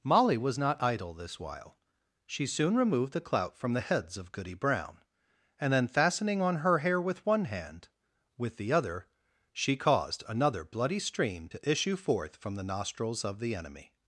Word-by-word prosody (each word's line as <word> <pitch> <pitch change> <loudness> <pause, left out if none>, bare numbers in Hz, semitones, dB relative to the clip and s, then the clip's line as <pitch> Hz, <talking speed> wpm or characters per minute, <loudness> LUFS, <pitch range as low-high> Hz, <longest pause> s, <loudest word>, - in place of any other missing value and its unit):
Molly 235 - +6
was 135 +3 -1
not 140 +1 +1
idle 110 -9 0
this 85 +1 -11
while. - - -12 0.5
She 145 - -3
soon 155 - +2
removed 175 - +3
the 170 - -2
clout - - -1
from 125 -2 -2
the 125 - +1
heads 90 -3 -2
of 90 -2 -12
Goody 95 -2 -9
Brown, 100 - -1 0.6
and 140 -2 +1
then 130 -2 +4
fastening 175 - +3
on 180 -1 +2
her 170 +2 +4
hair 180 +2 +2
with 180 0 -3
one 215 -2 +3
hand, 85 - -9 0.5
with 115 -2 -5
the 110 +7 -2
other 170 0 +1 0.5
she 135 - +1
caused - - +2
another 135 +7 +1
bloody 125 - -2
stream 90 - -2
to 145 - -5
issue 155 +6 +2
forth 185 - -2
from 100 -2 -8
the 100 - -7
nostrils 100 +4 -4
of 100 0 -5
the 115 -1 -2
enemy. 70 -7 -12
125 Hz, 185 wpm, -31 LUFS, -, 0.6 s, Molly